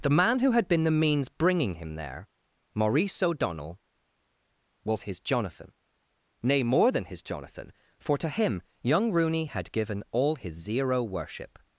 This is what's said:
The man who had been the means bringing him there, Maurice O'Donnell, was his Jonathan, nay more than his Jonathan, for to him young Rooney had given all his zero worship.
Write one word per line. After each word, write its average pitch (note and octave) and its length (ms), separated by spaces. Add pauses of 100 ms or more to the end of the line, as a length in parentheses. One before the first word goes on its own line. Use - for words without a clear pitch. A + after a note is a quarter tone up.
The C#3+ 80
man F#3 300
who B3+ 120
had A#3 160
been E3 160
the D#3+ 60
means D3+ 400
bringing D#3+ 460
him D#2+ 200
there, D2+ 320 (460)
Maurice A2+ 480
O'Donnell, F#2 580 (1040)
was G#2+ 200
his G2 160
Jonathan, G#2+ 540 (680)
nay C3+ 220
more D3 280
than B2+ 140
his F2+ 160
Jonathan, C#2+ 500 (280)
for D3 180
to E3 120
him C#3+ 340 (180)
young F#3+ 300
Rooney D#3+ 340
had G2 280
given G#2 300 (100)
all C#3+ 240
his E2+ 180
zero B2 500
worship. F#2 540 (220)